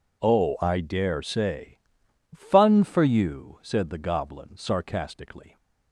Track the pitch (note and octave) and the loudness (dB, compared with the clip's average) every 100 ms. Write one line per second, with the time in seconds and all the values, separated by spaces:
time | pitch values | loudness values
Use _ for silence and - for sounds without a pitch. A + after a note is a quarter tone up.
0 | _ _ G#2+ A#2 E2 - F2+ F2+ D#2+ F#2 | _ _ 0 2 0 -2 -2 -2 -4 -4
1 | F#2+ D#2 - A2+ G2+ C#2+ - _ _ _ | -2 -4 -6 -4 -4 -6 -14 _ _ _
2 | _ _ _ - - G3 G#3+ G#3 G3 - | _ _ _ -20 4 6 8 6 4 2
3 | D3 A2+ F2+ C#2 - - - A2+ E2+ E2+ | 4 4 0 -4 -16 -20 -6 -4 -4 -6
4 | E2 E2+ C#2+ C#2+ - G2 - F#2 - G2+ | -4 -4 -6 -14 -18 -16 -6 -6 -4 -8
5 | D2+ - D2 - - _ _ _ _ | -8 -14 -18 -20 -20 _ _ _ _